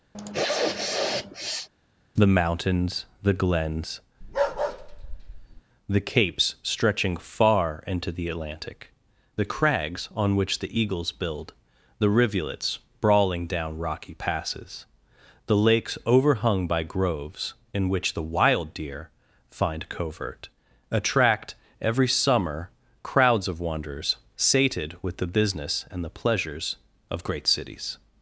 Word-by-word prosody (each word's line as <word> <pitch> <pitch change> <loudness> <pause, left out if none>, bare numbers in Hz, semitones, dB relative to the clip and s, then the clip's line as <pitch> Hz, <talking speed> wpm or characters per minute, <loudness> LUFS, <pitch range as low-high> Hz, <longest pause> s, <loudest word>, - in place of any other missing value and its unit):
The 100 -3 +7
mountains, 90 +1 0 0.2
the 100 -1 +3
glens, 80 -3 -1 1.9
the 100 0 +3
capes - - +3
stretching 90 -3 +1
far 95 -5 +2
into 90 -1 -4
the 85 0 -5
Atlantic, 80 -2 -9 0.4
the - - +1
crags - - 0
on 100 -2 +2
which 95 -1 +1
the 100 +3 -3
eagles 95 -6 0
build, 80 -5 -7 0.4
the 105 -1 +3
rivulets 105 -6 +1 0.2
brawling 95 -5 +4
down 80 -3 -4
rocky 80 -2 -6
passes, - - -5 0.6
the 105 - +4
lakes 115 +2 +3
overhung 115 -7 +4
by 80 -1 0
groves 80 -4 -3 0.2
in 95 -2 0
which 95 -1 0
the 80 - -5
wild 85 +1 +3
deer 75 +1 -8 0.4
find 80 +4 -3
covert, 80 -3 -7 0.4
attract - - +3 0.3
every 125 +4 +3
summer 85 -7 +2 0.3
crowds 125 -7 +4
of 90 -3 -5
wanderers 80 -3 -2 0.2
sated 130 - +3
with 90 -1 -5
the 90 -1 -4
business 100 -9 0
and 90 -1 -7
the 80 - -7
pleasures 90 -11 -1 0.4
of - - -5
great - - -5
cities. - - +1
90 Hz, 110 wpm, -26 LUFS, 80-105 Hz, 1.9 s, The